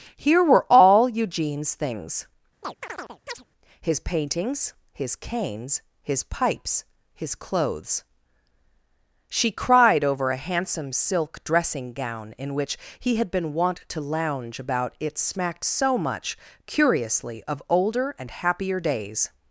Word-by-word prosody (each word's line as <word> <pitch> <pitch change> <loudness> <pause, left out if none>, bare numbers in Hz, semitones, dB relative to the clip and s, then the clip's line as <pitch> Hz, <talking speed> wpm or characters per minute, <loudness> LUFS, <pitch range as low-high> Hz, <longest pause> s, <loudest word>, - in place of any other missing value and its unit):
Here 330 +5 +5
were 300 -6 +6
all 215 0 +10
Eugene's 165 - -2
things, - - -4 1.5
his 160 -4 -1
paintings, 170 - -2 0.2
his - - -2
canes, 140 - -4 0.2
his 140 -3 -1
pipes, 255 - -1 0.3
his - - -4
clothes. - - -2 1.2
She 230 -3 +1
cried 245 -5 +6
over 135 -2 0
a 130 +1 -4
handsome 175 -5 -2
silk 165 +3 0
dressing 150 -7 +1
gown 115 -5 -7
in 140 +2 -8
which 140 -1 -3 0.2
he 245 -2 0
had 225 -5 -2
been 165 -5 -2
wont 175 +2 -1
to 155 - -6
lounge 145 -6 -4
about 125 -2 -3
it 155 -1 -5
smacked 175 -3 -1
so 265 -2 +2
much, - - -4 0.3
curiously, 120 - +1
of 145 -2 -6
older 225 +11 +1
and 125 - -11
happier 185 +4 -2
days. 110 - -1
165 Hz, 125 wpm, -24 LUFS, 135-200 Hz, 1.5 s, all